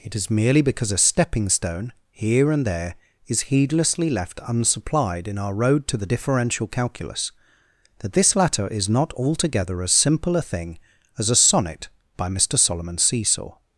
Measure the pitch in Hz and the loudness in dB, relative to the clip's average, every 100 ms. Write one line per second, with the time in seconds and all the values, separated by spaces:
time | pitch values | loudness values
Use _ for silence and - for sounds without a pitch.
0 | - 110 - 107 113 143 135 - 107 98 | -8 -6 0 2 4 4 4 0 -2 2
1 | - - 165 117 101 - 87 85 120 - | 2 4 2 0 0 0 -2 -4 -8 -12
2 | _ - 107 123 143 151 117 85 87 - | _ -6 2 4 4 2 0 -2 -4 -10
3 | _ _ - 117 - 135 139 160 160 - | _ _ -4 -4 0 2 4 2 0 0
4 | 165 110 87 - - 117 113 - - 156 | -2 -2 -4 -8 -4 0 0 0 -2 0
5 | 110 87 90 101 101 98 123 147 135 113 | 0 -2 -4 -4 -4 0 2 2 0 -4
6 | 95 117 - 131 120 - 110 - 123 - | -2 -2 0 0 0 -2 -4 -2 -4 -6
7 | 76 - - _ _ _ _ _ _ _ | -10 -8 -8 _ _ _ _ _ _ _
8 | 101 180 190 - 185 - 98 107 95 117 | -2 2 2 4 2 0 -4 -4 0 0
9 | 156 - 131 160 170 110 90 90 90 - | 0 -2 -2 0 0 -2 -2 -4 0 2
10 | 143 156 180 175 - 90 85 82 _ _ | 2 2 0 -2 -2 -8 -8 -14 _ _
11 | _ - 107 120 - 185 87 78 - _ | _ -6 0 4 4 2 0 -8 -18 _
12 | _ - 90 92 - 127 - 85 85 85 | _ -6 -4 -2 0 2 0 -2 -6 -2
13 | - 123 104 - - - _ | -2 0 -2 -4 -6 -18 _